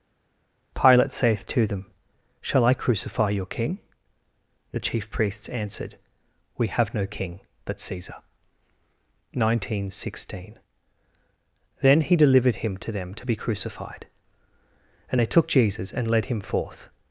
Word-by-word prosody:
Pilate 130 +1 +5
saith 115 -6 +1
to 115 -5 +1
them: 100 -1 -6 0.6
shall 130 - +1
I 125 +2 +5
crucify 110 -3 -1
your 100 -2 -2
king? 125 - -4 0.9
The - - -4
chief 110 -2 -3
priests 105 0 -1
answered: 105 -4 -2 0.6
We - - 0
have - - -1
no 100 - -1
king 95 -2 -8 0.2
but - - -7
Caesar. 90 -1 +1 1.2
Nineteen 110 -4 -1
sixteen. - - +1 1.2
Then 140 +4 +6
he 175 +3 +2
delivered 130 -5 +5
him 100 -4 -4
to 115 - -6
them 95 -2 -6
to 125 - -10
be 115 -3 0
crucified. 105 -1 -3 1.0
And 125 -2 +2
they 115 - +3
took 165 +7 +3
Jesus 105 -7 +2
and 115 -2 -3
led 115 -1 +2
him 120 -4 -3
forth. 100 - -6
110 Hz, 135 wpm, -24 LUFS, 100-125 Hz, 1.2 s, Then